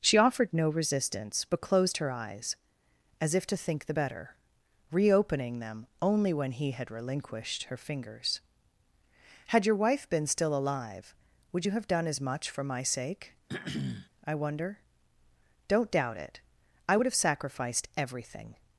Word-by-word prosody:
She 215 - +9
offered 245 0 +7
no 165 -1 +3
resistance, 140 -10 0
but 175 - -1
closed 185 -1 +4
her 150 -5 -1
eyes, 115 -5 -5 0.7
as 160 +2 +2
if 185 -1 +2
to 200 - -1
think 160 -5 -4
the 155 - -3
better, 145 - -3 0.6
reopening 175 - +4
them 110 0 -10
only 200 0 +4
when 140 -4 -1
he 140 +2 -2
had 125 -1 -7
relinquished 115 0 -5
her 125 - -8
fingers. 125 -6 -3 1.1
"Had 230 -2 +5
your 220 - +6
wife 230 +7 +2
been 155 -3 +1
still 155 +1 +2
alive, 135 -4 -4 0.3
would 180 +3 -1
you 205 - +2
have 225 0 -2
done 170 -3 +1
as 145 -3 -1
much 135 +2 -3
for 140 - -5
my 130 -2 -4
sake, 130 - -2 0.9
I 150 +1 -2
wonder?" 150 +6 -4 0.9
"Don't 215 +2 +3
doubt 130 -11 +1
it. - - -12 0.5
I 195 - +7
would 235 +5 +5
have 225 -8 +4
sacrificed 130 -5 -1
everything. 125 -6 -6
150 Hz, 155 wpm, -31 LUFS, 125-185 Hz, 1.1 s, She